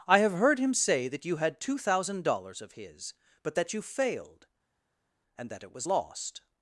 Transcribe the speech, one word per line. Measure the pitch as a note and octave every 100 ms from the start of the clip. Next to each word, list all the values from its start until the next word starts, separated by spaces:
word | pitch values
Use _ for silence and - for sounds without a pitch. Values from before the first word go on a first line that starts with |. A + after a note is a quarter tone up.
| -
"I | G3
have | G#3+
heard | F3 B3+ C4+
him | C4+
say | B3+ - D3 B2+
that | C#3+
you | E3+
had | D#3+ D#3 -
two | - C#4
thousand | - F#3 F#3 G3
dollars | D#3 G#2+ F#2 F#2
of | G#2 -
his, | F#2+ D2+ - - _ _
but | D#3
that | D#3+ F3
you | G#3+
failed, | - - C4 C3+ D2+ D2+ _ _ _ _ _ _ _ _ _ -
and | A#2+
that | G2+
it | F#2+
was | B2 C3+
lost." | F#3 - - - - _ _